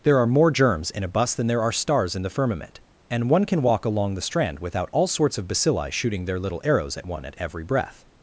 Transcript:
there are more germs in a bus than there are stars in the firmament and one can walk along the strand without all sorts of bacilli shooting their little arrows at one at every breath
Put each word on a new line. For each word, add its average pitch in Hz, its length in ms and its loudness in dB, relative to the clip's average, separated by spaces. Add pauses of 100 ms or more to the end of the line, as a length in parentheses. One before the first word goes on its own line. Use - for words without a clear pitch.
there 147 140 6
are 123 80 6
more 139 240 6
germs 117 400 2
in 101 140 -4
a 92 40 -2
bus 104 280 0
than 117 100 -2
there 117 160 2
are 113 100 2
stars 110 440 0
in 92 80 -4
the 95 80 -4
firmament 113 500 -4 (300)
and 117 180 -2
one 180 160 4
can 170 160 0
walk 117 240 2
along 104 300 0
the 92 60 -6
strand 92 380 -4
without 87 320 -4
all 165 140 2
sorts 151 320 0
of 92 100 -6
bacilli 92 440 0
shooting 101 340 -4
their 92 140 -2
little 90 240 -4
arrows 98 340 0
at - 100 -12
one 78 200 -8
at 69 120 -12
every 82 280 -8
breath - 400 -4 (180)